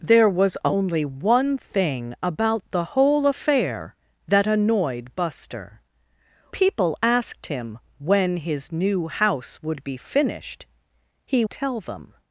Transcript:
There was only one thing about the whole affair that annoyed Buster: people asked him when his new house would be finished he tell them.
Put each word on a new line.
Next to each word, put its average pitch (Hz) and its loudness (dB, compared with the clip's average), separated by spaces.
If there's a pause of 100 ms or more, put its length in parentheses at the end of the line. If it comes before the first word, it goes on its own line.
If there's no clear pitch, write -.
There 226 6
was 190 2
only 170 2
one 226 0
thing 127 -2
about 220 -2
the 175 0
whole 277 2
affair 151 -2 (320)
that 202 4
annoyed 202 0
Buster: 107 -6 (680)
people 208 0
asked 233 0
him 117 -6 (200)
when 180 0
his 147 -4
new 180 0
house 160 -2
would 156 -6
be 135 -6
finished - -4 (600)
he 240 2
tell 247 -4
them. 95 -10 (180)